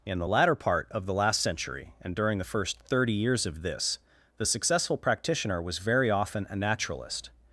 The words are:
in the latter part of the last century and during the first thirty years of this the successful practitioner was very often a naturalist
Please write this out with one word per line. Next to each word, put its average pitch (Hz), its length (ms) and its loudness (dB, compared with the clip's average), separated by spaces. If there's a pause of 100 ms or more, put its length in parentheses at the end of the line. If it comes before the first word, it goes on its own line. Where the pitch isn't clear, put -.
in 95 140 -4
the 87 100 0
latter 135 300 4
part 85 380 0
of 95 140 -4
the 95 80 -2
last 104 260 2
century 69 600 -4
and 90 140 -6
during 107 240 0
the 92 60 -2
first - 340 -4
thirty 127 340 2
years 113 320 2
of 80 180 -6
this - 360 -4 (380)
the 110 100 -2
successful 165 500 2
practitioner 110 640 0
was 87 180 -4
very 117 300 2
often 101 400 0
a 101 80 -6
naturalist 98 760 -2 (220)